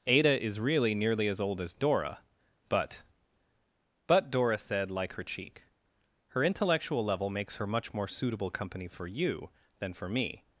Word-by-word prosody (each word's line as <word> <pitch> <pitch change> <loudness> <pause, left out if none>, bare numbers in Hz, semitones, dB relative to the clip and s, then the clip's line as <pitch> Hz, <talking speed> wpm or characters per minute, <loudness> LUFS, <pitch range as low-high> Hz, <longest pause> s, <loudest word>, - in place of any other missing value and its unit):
Ada 140 +1 +7
is 105 -2 -2
really 120 -3 +3
nearly 110 0 +2
as 100 -2 -1
old 100 -2 -1
as 90 0 -5
Dora, - - +1 0.5
but - - 0 1.0
but 175 -5 +6
Dora 120 -4 +3
said, 100 -2 -1
like 95 -1 -3
her - - -7
cheek: - - -9 0.6
"Her 130 - +1
intellectual 170 - +2
level 100 -1 0
makes 100 0 -4
her 105 - -3
much 115 +2 -2
more 100 -2 -2
suitable 110 -3 -2
company 95 -1 -6
for 90 0 -10
you 90 - -2 0.3
than 95 -2 -5
for 90 - -8
me." 125 +3 -1
105 Hz, 165 wpm, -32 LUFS, 95-125 Hz, 1.0 s, Ada